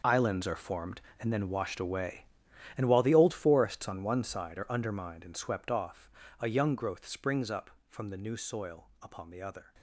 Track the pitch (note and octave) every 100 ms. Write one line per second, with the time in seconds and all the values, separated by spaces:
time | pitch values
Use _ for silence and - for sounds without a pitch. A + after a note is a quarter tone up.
0 | B2+ B2+ A#2 F#2+ F2+ E2 - F2+ E2+ F#2
1 | - - A2+ A2 F#2+ F#2+ F#2+ - F2+ F#2
2 | F#2 - - _ _ - - - B2+ B2
3 | B2 D#3 E3+ - D3+ C#3+ G#2+ - - F#2+
4 | G2 B2 A2+ G2+ E2+ F2 G#2 A#2+ A2+ G2+
5 | F2+ E2 F2+ E2+ - G2 - A#2 F2 -
6 | - - - - A#2 A#2+ D3+ C3 A2+ F2
7 | - - C#3 C#3 A2 G2+ - - _ -
8 | G#2+ F#2+ G#2+ A2+ - A2 F#2 E2 - _
9 | - - E2+ F2+ G2 F#2 - _